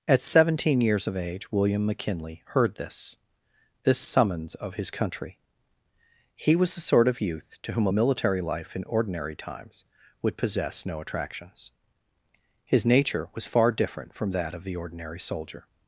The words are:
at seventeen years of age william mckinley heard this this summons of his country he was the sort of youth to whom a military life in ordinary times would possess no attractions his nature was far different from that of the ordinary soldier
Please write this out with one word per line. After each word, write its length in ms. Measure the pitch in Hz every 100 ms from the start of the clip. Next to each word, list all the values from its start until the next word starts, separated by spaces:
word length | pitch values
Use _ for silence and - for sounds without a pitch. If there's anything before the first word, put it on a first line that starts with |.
| -
at 120 | 135
seventeen 640 | - 160 160 156 156 131
years 240 | 117 104
of 100 | -
age 360 | 95 87 92 -
william 340 | 101 101 101
mckinley 560 | 104 104 - 87 80 80 -
heard 280 | 135 117
this 400 | - - - - - _ _ _ _ _ _
this 160 | - 127
summons 560 | - 139 107 85 82
of 200 | - 95
his 160 | 95 98
country 480 | - 101 - 78 - _ _ _ _ _ _ _ _ _
he 200 | _ -
was 200 | 170 180
the 60 | -
sort 260 | - 131 120
of 140 | 123
youth 360 | 98 80 _ -
to 80 | -
whom 160 | 101 101
a 60 |
military 500 | 101 123 127 110 95
life 340 | 85 78 82
in 100 | 95
ordinary 500 | - 113 110 87 76
times 500 | 78 - 65 - - - _ _ _
would 140 | 113 -
possess 480 | 113 101 76 -
no 160 | 95 80
attractions 720 | 78 87 76 - 87 - - _ _ _ _ _ _ _ _ _
his 200 | _ 123
nature 440 | 120 127 143 85 80
was 120 | - -
far 240 | 120 117
different 420 | 113 101 - 62
from 160 | - 101
that 240 | 92 80
of 80 | 85
the 140 | 92 87
ordinary 420 | 85 85 82 82
soldier 500 | - 87 80 - _ _